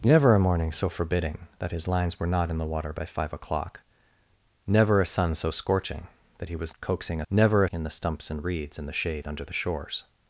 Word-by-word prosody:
Never 140 -6 +8
a 105 - +6
morning 85 -4 +2
so 95 +4 +1
forbidding 85 0 -3
that 85 - -5
his 85 0 -2
lines 90 0 0
were - - -2
not 85 -1 +1
in 80 - -3
the 80 - -2
water 80 -1 -4
by 75 - -6
five - - -5
o'clock; - - -6 0.8
never 105 -1 +6
a - - -1
sun 85 -1 +2
so 80 +1 +1
scorching 95 +4 -1 0.3
that - - -9
he 85 - -6
was 80 0 -4
coaxing 80 -2 -2
a 75 - -5
"never" 105 -1 +6
in 85 -1 -6
the 80 - -5
stumps 80 -1 -2
and 75 -1 -6
reeds 80 -4 -4
in 70 - -8
the - - -8
shade 75 -4 -2
under 75 0 -7
the - - -14
shores. - - -3
85 Hz, 220 wpm, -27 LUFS, 80-90 Hz, 0.8 s, Never